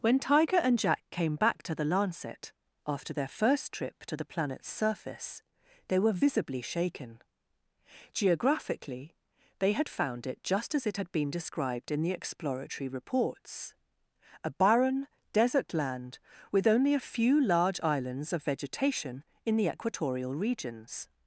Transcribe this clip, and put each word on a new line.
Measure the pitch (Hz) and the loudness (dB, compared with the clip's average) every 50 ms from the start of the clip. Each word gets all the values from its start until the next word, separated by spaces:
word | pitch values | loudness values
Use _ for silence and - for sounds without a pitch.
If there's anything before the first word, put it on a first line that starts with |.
When | - 262 254 | 4 4 4
Tiger | 269 - - 285 302 330 311 370 | 4 4 4 4 4 4 4 2
and | 370 - 254 247 226 | 2 4 4 2 2
Jack | - 180 156 - _ _ | 2 0 0 -2 _ _
came | - 180 170 156 151 | -4 -2 0 0 2
back | 147 - 175 - - | 2 2 2 2 -2
to | - - 165 | -6 -6 -4
the | - 151 | -2 0
Lancet | 151 175 196 202 185 165 - - 117 - _ - - _ _ _ _ _ _ _ | 0 2 0 0 -2 -4 -6 -10 -10 -10 _ -14 -18 _ _ _ _ _ _ _
after | - 143 139 - - 151 | -6 -6 -6 -6 -6 -4
their | 151 135 | -4 -4
first | 131 - - 214 240 285 269 - - | -6 -2 0 2 2 2 2 -2 -10
trip | - - 151 - - _ - | -8 -6 -8 -8 -8 _ -10
to | - - | -8 -6
the | - 143 | -6 -6
planet's | _ - 175 151 139 135 - - | _ -4 -4 -2 -2 -4 -8 -10
surface, | - - - 214 220 214 - - 214 214 - - - - - _ _ _ _ _ _ - _ _ - | -14 -4 -2 0 0 0 -2 -8 -12 -10 -10 -12 -14 -14 -16 _ _ _ _ _ _ -20 _ _ -2
they | 190 185 | 0 2
were | 202 226 202 175 | 2 2 2 4
visibly | 277 285 - 220 - - 131 127 | 2 4 4 2 -2 0 -6 -6
shaken. | 120 - - 170 175 180 - - 135 117 113 117 _ _ _ _ _ _ _ _ _ _ _ _ _ _ - - - _ | -6 -4 -2 -2 -2 -2 -4 -8 -14 -14 -14 -20 _ _ _ _ _ _ _ _ _ _ _ _ _ _ -20 -20 -20 _
Geographically, | _ - 208 185 170 160 - 262 302 - - - 127 - - - 127 127 135 165 _ _ _ _ _ _ _ _ _ _ | _ 0 4 4 4 4 4 2 2 2 0 -4 -6 -4 -4 -10 -8 -8 -10 -14 _ _ _ _ _ _ _ _ _ _
they | 190 196 | 2 2
had | 202 233 294 - | 2 2 -2 -2
found | - - 170 135 120 120 - | 0 -2 -2 -2 -2 -4 -6
it | 131 127 _ - | -6 -8 _ -2
just | - - 208 - - | 0 0 0 0 -2
as | - 285 - | -2 0 0
it | 214 202 | 0 -4
had | 202 190 - - | -4 -6 -2 -2
been | 156 147 143 | 0 0 0
described | 139 175 - - - - 143 127 123 123 _ - | -2 -4 -6 -4 -4 -2 -2 -2 -2 -4 _ -2
in | 151 147 | 0 0
the | 160 175 | 0 0
exploratory | 185 170 - - - - 165 147 131 131 135 - - - 139 131 | -2 -4 -6 -12 -10 -6 -4 -4 -4 -4 -6 -10 -8 -6 -6 -6
reports | 131 127 _ - - 262 220 147 - _ _ - - - - - - _ _ _ _ _ _ _ _ _ _ - - - - | -6 -8 _ -2 0 0 0 0 -2 _ _ -16 -14 -14 -14 -16 -18 _ _ _ _ _ _ _ _ _ _ -20 -20 -8 -8
a | 147 | -8
barren, | - _ 185 202 226 240 254 262 262 269 277 _ _ _ _ _ | 0 _ 4 6 6 6 4 2 0 -2 -4 _ _ _ _ _
desert | - 208 233 247 - 277 - - | 2 4 4 4 4 0 0 0
land | - 160 147 135 127 127 123 127 - - _ _ - - - - | -2 -2 0 -2 -4 -6 -8 -12 -14 -18 _ _ -20 -20 -10 0
with | - 196 180 | 0 4 4
only | 220 214 240 269 285 285 | 6 4 6 4 4 2
a | 277 - | 0 -2
few | - - - 226 240 285 302 | -4 -2 2 2 4 4 4
large | 277 202 175 170 175 190 185 - | 4 4 4 4 4 2 0 0
islands | - 160 151 139 127 127 127 135 151 - 190 | 0 0 0 0 0 -2 -4 -6 -4 -4 -4
of | 151 | -2
vegetation | - - 139 - - - - - 262 285 262 - - 131 120 135 - _ _ _ _ | -2 -2 -2 -2 -4 -8 -4 0 0 0 0 -2 -6 -8 -10 -10 -14 _ _ _ _
in | 226 220 | 0 2
the | 226 214 | 2 2
equatorial | 160 - - - 233 - - 165 135 127 127 127 127 135 | 0 0 -2 -6 -6 -4 -2 -2 0 0 0 -2 -2 -2
regions. | 151 190 233 247 - - 123 117 113 110 - - - - _ _ _ _ | -2 -2 -2 -2 -2 -4 -8 -8 -10 -14 -14 -14 -14 -14 _ _ _ _